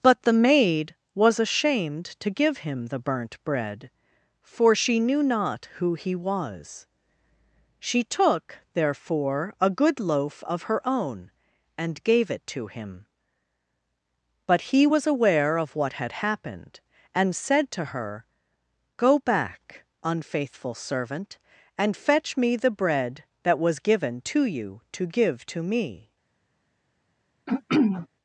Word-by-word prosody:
But 255 -1 +7
the 235 - +5
maid 225 - +5 0.2
was 225 +2 +5
ashamed 210 - +1
to 210 - -3
give 295 +7 +1
him 135 -6 -6
the 135 +2 -6
burnt 125 -3 -5
bread, 115 -9 -5 0.5
for 230 -1 +4
she 230 +2 +2
knew 260 +6 +2
not 235 -9 0
who 175 -1 -1
he 185 +3 -4
was; 175 - -6 0.9
she 245 0 0
took, 385 - +1 0.2
therefore, 150 +1 -1
a 190 - +6
good 285 - +2
loaf 145 -7 -2
of 170 0 -4
her 220 +3 -2
own 135 - -3 0.5
and 165 -1 -5
gave 230 +1 +4
it - - -6
to 130 -6 -7
him. 105 -3 -13 1.4
But 175 -1 +2
he 275 +2 +8
was 305 0 +3
aware 185 - +3
of 155 -3 -4
what 145 -2 -1
had 120 - -6
happened, 210 0 -5 0.3
and 185 -1 +2
said 280 0 +2
to 170 -5 -5
her, 115 -5 -8 0.7
"Go 265 +4 +6
back, 280 - -3 0.2
unfaithful 150 -6 -4
servant, 140 - -6 0.4
and 205 +1 +1
fetch 295 +3 +1
me 240 -1 +3
the 255 +2 +2
bread 155 - -1 0.2
that 175 -1 +3
was 165 -3 0
given 210 - 0
to 290 - +1
you 110 - -7
to 185 - -4
give 165 - 0
to 170 - -6
me!" 225 +7 -4
175 Hz, 130 wpm, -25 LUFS, 140-235 Hz, 1.4 s, he